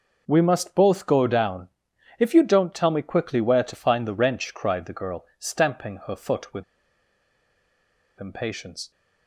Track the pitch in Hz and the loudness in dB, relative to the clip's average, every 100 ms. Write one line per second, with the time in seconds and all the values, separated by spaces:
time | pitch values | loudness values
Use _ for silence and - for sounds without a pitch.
0 | _ _ - 160 170 175 - - 196 185 | _ _ 2 4 4 2 0 2 2 2
1 | - 143 123 117 107 92 92 _ _ _ | 2 2 4 0 -2 -6 -16 _ _ _
2 | _ _ 233 330 277 196 180 - 165 151 | _ _ 4 4 6 2 2 0 0 0
3 | - 175 - 123 110 123 120 - 131 120 | 0 -2 0 -2 2 2 0 -2 0 0
4 | 113 98 127 113 - - 104 90 87 90 | -2 0 0 0 -10 -4 -2 -2 -6 -10
5 | 95 85 _ _ - - 156 123 107 95 | -8 -8 _ _ -12 -2 -2 -2 -12 -12
6 | - 98 - 120 - 98 - _ _ _ | -12 -10 -4 -4 -4 -12 -12 _ _ _
7 | _ _ _ _ _ _ _ _ _ _ | _ _ _ _ _ _ _ _ _ _
8 | _ _ 98 95 117 101 95 - - _ | _ _ -16 -10 -10 -10 -16 -16 -18 _
9 | _ _ | _ _